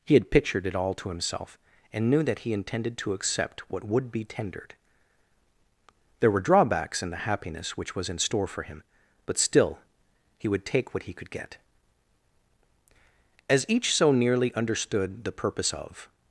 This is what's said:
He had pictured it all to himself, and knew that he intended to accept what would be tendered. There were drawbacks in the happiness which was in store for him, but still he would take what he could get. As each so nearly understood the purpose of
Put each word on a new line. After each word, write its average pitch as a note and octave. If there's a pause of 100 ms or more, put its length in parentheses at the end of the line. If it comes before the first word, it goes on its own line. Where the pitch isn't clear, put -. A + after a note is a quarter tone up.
He D#3
had A#2+
pictured G2
it F#2
all F#2+
to -
himself, - (340)
and A2
knew D3+
that A#2+
he A#2
intended A2+
to G#2
accept -
what F#2
would A#2+
be A2+
tendered. - (1400)
There A#2
were G2
drawbacks G#2+
in F#2
the F2
happiness E2+
which -
was F#2
in E2+
store G2
for -
him, D#2 (420)
but -
still F#2 (580)
he -
would G2
take -
what -
he -
could -
get. - (1900)
As C3+
each A#3
so D#3
nearly B2
understood A2
the G2
purpose -
of D2+ (200)